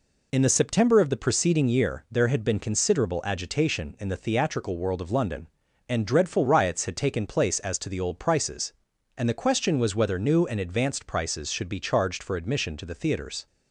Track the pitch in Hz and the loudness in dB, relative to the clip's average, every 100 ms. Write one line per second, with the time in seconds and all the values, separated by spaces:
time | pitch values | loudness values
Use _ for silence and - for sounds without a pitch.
0 | _ _ _ 131 131 - 139 - 240 226 | _ _ _ 2 2 4 2 4 6 6
1 | 151 127 - - 170 156 127 123 98 65 | 4 0 0 0 2 4 4 2 0 -2
2 | _ 120 120 131 110 107 - 110 - 185 | _ 2 2 2 0 -2 -2 -2 2 2
3 | 101 87 101 92 90 143 156 - 73 - | 2 0 -2 -4 -4 0 0 0 -6 -6
4 | 101 90 - 110 151 131 - 87 92 90 | -4 -4 0 0 0 -4 -4 -4 -2 -2
5 | 85 123 107 69 80 _ _ _ - 120 | -2 0 0 -4 -12 _ _ _ -4 -2
6 | 104 143 185 202 127 151 92 82 - 87 | 2 2 2 2 4 4 4 0 -6 -2
7 | 143 120 101 - 110 - 98 90 101 92 | -2 -2 -2 0 0 0 -4 -6 -6 -2
8 | 90 87 - 160 - - - _ _ _ | -4 -2 0 0 0 -6 -10 _ _ _
9 | _ - 117 117 254 262 - 147 113 101 | _ -4 -2 0 0 0 2 2 2 2
10 | 107 92 117 160 170 107 90 101 135 - | 0 2 2 4 2 -2 -2 -2 -2 -4
11 | - 90 82 - 73 - 90 95 - 123 | -4 -4 -2 -6 -6 -6 -4 -6 0 2
12 | 95 - - 90 87 143 - 76 82 85 | 2 -4 -6 -4 -2 -4 -4 -8 -10 -6
13 | 160 104 69 - - _ _ | -2 -4 -6 -12 -14 _ _